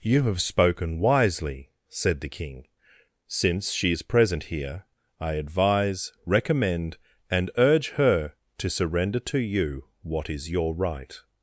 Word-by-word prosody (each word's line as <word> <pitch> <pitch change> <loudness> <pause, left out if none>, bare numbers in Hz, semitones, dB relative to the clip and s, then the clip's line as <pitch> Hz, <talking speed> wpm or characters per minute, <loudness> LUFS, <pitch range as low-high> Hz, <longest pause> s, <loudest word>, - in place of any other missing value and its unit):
"You 130 +6 +3
have 100 -8 0
spoken 85 -1 +2
wisely," 85 - +2 0.2
said - - 0
the - - -7
King; 70 -6 -11 0.6
"since 95 +1 +1
she 90 - +1
is 85 -2 0
present 105 -5 +2
here, 80 +4 -7 0.3
I 80 -1 -4
advise, 95 +6 0
recommend, 95 - 0 0.3
and 90 0 0
urge 145 +4 +5
her 80 - +3 0.2
to - - -2
surrender 90 +6 +1
to 140 +3 -3
you 100 - -3
what 80 -1 -5
is 75 +1 -6
your 85 -2 -1
right." 80 -7 -6
90 Hz, 135 wpm, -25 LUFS, 80-100 Hz, 0.6 s, urge